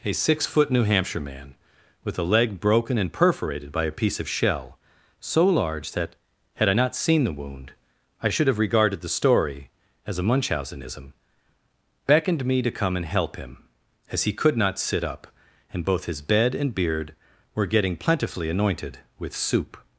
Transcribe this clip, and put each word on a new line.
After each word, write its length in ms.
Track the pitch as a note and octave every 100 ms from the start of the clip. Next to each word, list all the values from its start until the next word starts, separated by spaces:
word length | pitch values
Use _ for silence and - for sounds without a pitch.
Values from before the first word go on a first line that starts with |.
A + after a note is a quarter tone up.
A 100 | G#2+
six 340 | F#2+ - D#3 -
foot 240 | D#3 D3
New 120 | B2
Hampshire 360 | G#2+ G2+ F2+ E2+
man, 340 | C#2+ C2+ C#2 - _ _ _ _
with 140 | G#2+ F#2
a 60 |
leg 360 | F2 A2 A#2+ F#2+
broken 380 | G#2 A2+ A#2 A#2+
and 160 | F#2
perforated 580 | - F3+ - E2 D2 C#2+
by 140 | D#2
a 60 | D#2+
piece 280 | - G#2+ -
of 80 | D#2+
shell, 520 | - G#2+ D2+ B1+ - _ _ _ _
so 260 | - D#3+
large 460 | F#3 D#3+ E2 D#2 -
that, 240 | - E2+ _ _ _ _
had 120 | - G#2
I 60 |
not 220 | G2 B2+
seen 280 | - - D#3+
the 100 | A2+
wound, 400 | C#2+ C#2 C2+ B1+ - _ _ _ _
I 100 | G#2+
should 180 | - C#3+
have 100 | G#2
regarded 440 | G#2+ A2+ G#2+ F#2
the 80 | E2+
story 600 | - C#3 A#2 D2+ C#2 C#2+ _ _ _ -
as 100 | F2+
a 60 |
Munchausenism, 920 | F#2+ C3+ - D2+ C#2 C#2+ C2 - C2+ - _ _ _ _ _ _ _ _ -
beckoned 360 | D#3 F3 E3
me 200 | B2+ C3
to 80 | A#2+
come 260 | - G2 F#2
and 80 |
help 300 | E2 G2 D#2+
him, 300 | - C#2 - _ _ _ _ _
as 120 | F#2+
he 100 | G#2+
could 240 | G2+ D#3 B2
not 220 | G2+ F#2
sit 240 | - F2+
up, 240 | D#2 C#2 - _ _ _ _
and 140 | F2+
both 200 | E2+ F2+
his 180 | - D2+
bed 320 | D2 G#2+ A#2+
and 180 | - C#3+
beard 400 | G2 E2+ D#2 D#2 - _ _ _
were 140 | - F#2+
getting 280 | A2 F#2+
plentifully 540 | F2 - E3 G#2+ - D#2+
anointed 480 | F2+ G#2 E2 C#2+ C2 _ _
with 180 | D#2+ -
soup. 480 | - A2 D#2+ - _